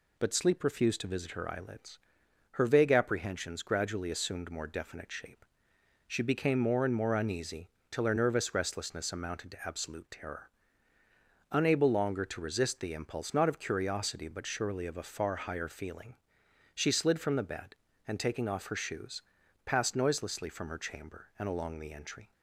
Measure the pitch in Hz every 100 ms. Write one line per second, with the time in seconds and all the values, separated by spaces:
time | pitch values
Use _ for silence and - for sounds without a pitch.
0 | _ _ 113 - 180 180 147 - 117 -
1 | 95 92 87 87 85 85 104 104 - -
2 | _ _ _ _ _ - 123 147 147 127
3 | - 95 104 92 - 85 - 101 101 104
4 | 90 82 - 90 87 85 78 85 80 85
5 | 85 - - - _ _ _ _ _ _
6 | _ - 120 127 143 131 117 123 131 117
7 | 113 110 110 87 82 80 82 _ _ -
8 | 117 110 120 120 - 95 90 - - 85
9 | - 90 85 87 87 - 90 82 - 80
10 | - - 78 71 - _ _ _ _ _
11 | _ _ _ _ _ 143 160 156 143 107
12 | 101 95 95 - 80 101 127 - 90 80
13 | 76 82 80 143 160 135 - 98 95 101
14 | - - 78 85 - - 107 95 87 82
15 | - - 101 92 - 90 82 - 95 82
16 | 117 - _ _ _ _ _ - 151 135
17 | 160 160 151 139 98 80 92 - _ _
18 | - 107 120 120 113 98 - 104 - 80
19 | - - _ _ _ _ - 131 113 127
20 | 131 147 104 - 85 - 82 80 - 73
21 | 76 - - - 101 87 82 80 78 73
22 | 71 - 107 _